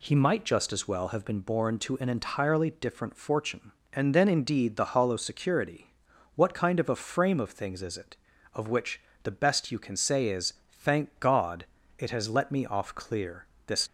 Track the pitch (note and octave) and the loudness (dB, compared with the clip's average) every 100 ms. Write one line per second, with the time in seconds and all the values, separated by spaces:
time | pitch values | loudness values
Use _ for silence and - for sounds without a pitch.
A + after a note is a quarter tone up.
0 | - C#3+ C#3 C#3+ - A2 - G2+ - F#2 | 4 4 4 2 2 0 0 -4 -4 -4
1 | F#2 A2 G2 G#2 F#2+ A2+ A2 A2 - C3 | -2 -4 -4 -6 -2 0 0 -2 -4 -4
2 | B2+ A#2+ - - D3 D#3 D#3+ - A#2+ - | -2 -2 -4 0 2 2 2 -2 -6 -4
3 | A2+ - - D3 - - G#2+ _ _ - | -10 -8 0 0 0 -10 -18 _ _ -2
4 | C#3 D3+ G3+ E3+ B2 D3 A#2 G#2 G#2 B2+ | 4 6 6 4 2 2 2 0 0 2
5 | B2 A2+ - - F#3 E3+ F2 E2+ - _ | 2 0 -6 -6 -2 0 -2 -8 -20 _
6 | _ - _ - F3+ - F3 F3+ D3+ A#2+ | _ -20 _ 2 2 4 2 2 0 -2
7 | - - F#3 F3 G2+ - G2+ F#2 F#2 E2+ | -2 0 2 2 -2 -6 -8 -8 -10 -10
8 | - - _ _ - - A2 A#2+ - - | -16 -20 _ _ -12 -8 -2 -2 -2 -10
9 | _ _ A2 G2 C#3+ - - A#2 - G2 | _ _ -10 0 2 2 -4 -8 -6 -4
10 | - C#3 A#2 F#2 F2 - _ _ - D3 | 0 2 0 -2 -4 -6 _ _ 0 2
11 | C#3+ _ B2+ C3 E2+ F2 - _ _ - | 0 _ 2 4 2 -6 -14 _ _ -10
12 | B2 A#2+ G#2+ A#2+ C#3 C#3 B2 G2+ - - | -6 -4 0 -2 0 -4 -2 -4 -4 -12
13 | - A2 F2+ F2 - _ - G#2 - | -6 -4 -4 -10 -20 _ -4 -4 -2